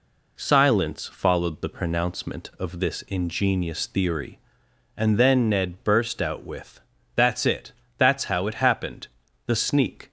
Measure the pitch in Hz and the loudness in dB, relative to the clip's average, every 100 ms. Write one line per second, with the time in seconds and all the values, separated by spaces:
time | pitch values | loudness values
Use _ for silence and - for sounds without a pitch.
0 | _ _ _ - - 143 139 107 78 73 | _ _ _ -14 2 4 6 4 2 -4
1 | - - 92 90 87 78 82 - 85 85 | -14 -2 2 2 0 -2 -8 -4 -2 0
2 | 87 - - 69 - - 90 85 87 - | -2 -4 -10 -10 -12 -8 -8 -2 -4 -4
3 | - 95 87 - 98 95 87 78 - 101 | -6 -4 -2 0 0 0 -2 -4 -4 -2
4 | 90 80 64 - _ _ _ _ _ - | 0 -2 -6 -14 _ _ _ _ _ -2
5 | 110 107 131 131 113 101 92 87 - 107 | 0 4 4 4 2 0 -2 -4 2 2
6 | 117 - 82 78 78 73 - - _ _ | 0 -4 -4 -4 -8 -12 -12 -20 _ _
7 | _ - 123 - 131 71 - _ _ _ | _ 0 0 2 -2 -2 -8 _ _ _
8 | 131 139 - 90 101 - 131 117 76 58 | 2 2 -2 -2 -2 0 0 2 -4 -10
9 | - _ _ _ - 113 - 143 117 - | -18 _ _ _ -4 -2 0 0 0 -4
10 | - | -20